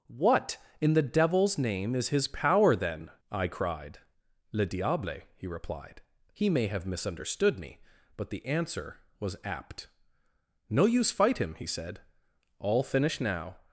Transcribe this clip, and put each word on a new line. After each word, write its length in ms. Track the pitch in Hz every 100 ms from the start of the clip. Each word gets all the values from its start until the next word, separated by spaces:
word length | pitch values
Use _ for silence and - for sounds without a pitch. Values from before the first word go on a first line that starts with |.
| _
"What, 500 | 117 185 262 - - - _
in 120 | 156
the 80 | 156
devil's 560 | 135 156 160 185 196 196
name, 380 | 123 95 101
is 140 | 127 120
his 180 | 143 -
power, 480 | - 147 190 202
then?" 340 | 104 90 80 80 - _
I 160 | 98 90
cried. 520 | - 92 78 76 - _ _ _ _ _
"Le 140 | 107
diable," 560 | 95 92 101 165 92 69 -
he 120 | _ 92
replied. 540 | 82 - 78 67 - _ _ _
He 160 | - 208
may 180 | 156 107
have 180 | 101
misunderstood 760 | 87 90 107 80 65 - 202 95
me, 200 | 73 - - _ _ -
but 120 | 101
the 160 | 98
answer 520 | - 156 170 - 76 - _ _
was 180 | 101 101
apt. 440 | 104 78 - - - _ _ _ _ _ _ _ _
"No 160 | 110
use 260 | 208 247 233
fight 260 | - 214 247
him," 180 | 87
he 120 | 80 -
said. 340 | - 82 95 _ _ _ _ _ _
"All 240 | 101 117
finish 380 | 135 135 147 -
now. 380 | 117 87 82 - _